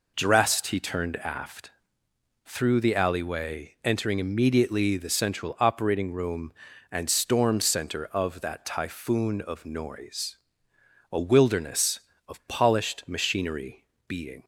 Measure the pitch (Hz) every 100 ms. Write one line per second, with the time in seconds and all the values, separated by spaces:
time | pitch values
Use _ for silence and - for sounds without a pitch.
0 | _ - 95 110 110 - - 98 - 90
1 | 85 - 85 69 - - - _ _ _
2 | _ _ _ _ - - 123 120 113 98
3 | 92 90 87 85 80 78 71 _ 117 110
4 | 113 98 92 104 127 127 120 107 101 95
5 | 85 - 107 98 85 - 117 - 107 98
6 | 95 87 87 85 80 _ - - _ 87
7 | 82 - - 120 120 110 - 95 76 78
8 | 78 98 92 85 80 80 - - 82 -
9 | - 117 113 101 - 82 80 80 78 71
10 | 71 - - - _ _ _ _ _ _
11 | _ 85 87 131 131 101 76 - - -
12 | _ _ - - - - 120 110 - -
13 | - 87 - 101 85 76 65 - _ _
14 | _ 92 71 64